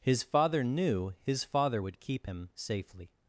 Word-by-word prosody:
His 130 -2 +4
Father 155 -1 +4
knew 120 - 0
his 135 +3 0
Father 140 -6 +1
would 95 -3 -5
keep 135 -4 -5
him 90 -2 -9
safely. 95 -4 -6
125 Hz, 165 wpm, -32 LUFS, 95-140 Hz, -, His